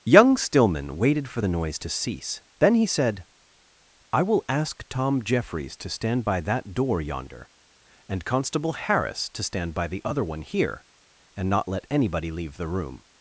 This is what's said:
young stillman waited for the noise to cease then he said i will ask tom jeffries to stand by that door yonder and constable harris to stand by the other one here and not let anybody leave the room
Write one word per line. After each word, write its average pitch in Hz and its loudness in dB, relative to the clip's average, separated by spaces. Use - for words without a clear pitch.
young 226 10
stillman 80 4
waited 139 2
for 113 -4
the 101 2
noise 82 0
to - -8
cease - -8
then 202 6
he 226 4
said 113 0
i 131 2
will 202 2
ask 147 -4
tom 135 -2
jeffries 107 -4
to - -12
stand 117 -2
by 98 0
that 98 -4
door 120 0
yonder 65 -8
and 92 -4
constable 151 -2
harris - -2
to - -10
stand 87 -4
by 85 -4
the 90 -8
other 143 -2
one 78 -6
here 104 -4
and 95 -2
not 101 0
let 95 -6
anybody 85 0
leave 80 -8
the 85 -6
room 80 -6